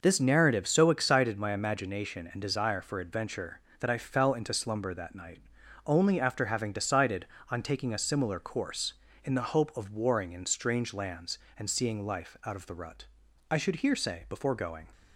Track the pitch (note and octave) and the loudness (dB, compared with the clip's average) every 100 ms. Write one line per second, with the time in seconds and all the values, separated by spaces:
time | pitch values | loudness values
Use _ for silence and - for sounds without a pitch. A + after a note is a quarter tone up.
0 | F#3 F#3+ C3 D3 D#3+ A2 F#2 - E3 D#3 | 4 4 4 6 6 4 2 6 6 6
1 | - C3+ B2 G2+ G#2 G2+ G#2+ G#2+ G2 G2+ | 4 4 4 0 -2 -2 -2 -2 -4 -6
2 | G#2 F#2+ E2 G2 G2+ G2+ A2 F#2+ - G2 | -6 -8 -10 -8 -4 0 0 -2 -4 -8
3 | F2 A2 A2 - E2+ - _ - A#2+ A#2 | -4 -4 -4 -6 -8 -12 _ -6 -2 -2
4 | - C3+ C3+ A#2+ A2 - - G#2+ F#2+ F2+ | 0 2 4 2 -2 -4 -2 -4 -4 -6
5 | E2+ F#2+ E2+ E2 - - - - - D3+ | -10 -12 -16 -18 -20 -20 -20 -12 2 6
6 | G3 F3+ B2+ - A2 A2 G#2+ G2+ - C3+ | 6 4 2 0 0 0 -2 -4 2 4
7 | C3 F#2 - - - A#2+ A2 C#3 B2+ G#2+ | 4 0 -8 -20 -6 -6 -2 -2 -2 -2
8 | - C#3+ A#2 F2+ - B2 F#2+ - - - | 0 0 0 -2 -4 -4 -4 -4 -6 -8
9 | - - - C3 - D#3 D#3 - G2+ G#2+ | -20 -14 -2 -2 2 2 2 -2 -8 0
10 | A#2+ A2+ F2 F2 F#2+ - A#2+ A#2+ A#2 G2 | 2 2 0 -8 -4 -2 0 0 -2 -4
11 | G2 E2+ F2 - - - G#2+ - A#2+ G#2+ | -6 -6 -10 -12 -12 -10 -6 -2 -2 -2
12 | G#2 F#2 E2+ - A2 G2 - E2+ E2 - | -4 -4 -8 -12 -10 -8 -10 -10 -12 -14
13 | - - - _ _ D#3 G3 E3 C#4 C#4 | -20 -20 -20 _ _ 0 0 0 0 0
14 | A#2+ F2 - - C#3 A#2+ F2+ D#2+ E2 - | -2 -6 -10 -4 -2 0 -4 -6 -14 -20
15 | - | -20